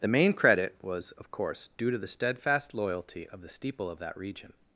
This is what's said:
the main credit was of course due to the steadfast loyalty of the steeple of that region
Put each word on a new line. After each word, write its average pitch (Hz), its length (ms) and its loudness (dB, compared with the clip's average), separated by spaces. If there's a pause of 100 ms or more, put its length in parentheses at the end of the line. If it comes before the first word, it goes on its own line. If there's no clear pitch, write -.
the 107 60 0
main 151 260 6
credit 101 480 6
was 90 300 -6
of - 180 -18
course - 480 -6
due 120 140 0
to 120 60 -2
the 95 100 -6
steadfast 127 680 -2
loyalty 90 560 -4
of 92 120 -16
the 85 80 -14
steeple 131 380 -6
of 82 120 -8
that 82 180 -8
region 98 360 -10 (220)